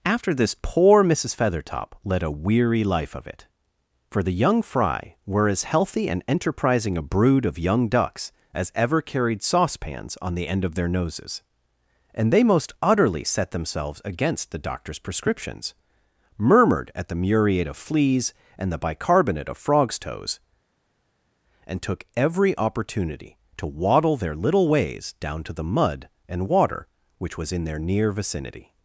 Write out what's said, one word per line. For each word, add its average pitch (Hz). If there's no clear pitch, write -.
After 196
this 127
poor 202
Missus 160
Feathertop 85
led 92
a 80
weary 113
life 85
of 65
it; -
for 101
the 90
young 170
fry 87
were 104
as 98
healthy 190
and -
enterprising 127
a 78
brood 120
of 87
young 104
ducks -
as 90
ever 131
carried 117
saucepans 78
on 90
the 87
end 92
of 85
their 87
noses, 87
and 113
they 214
most 202
utterly 160
set -
themselves 78
against 113
the -
doctor's 73
prescriptions, -
murmured 123
at 87
the 90
muriate 92
of 69
fleas 135
and 92
the 78
bicarbonate 87
of 62
frogs' 147
toes, 50
and 90
took -
every 170
opportunity 104
to -
waddle 113
their 85
little 160
ways 90
down 78
to 82
the 78
mud 85
and 92
water 170
which 87
was 82
in 87
their 78
near 101
vicinity. 69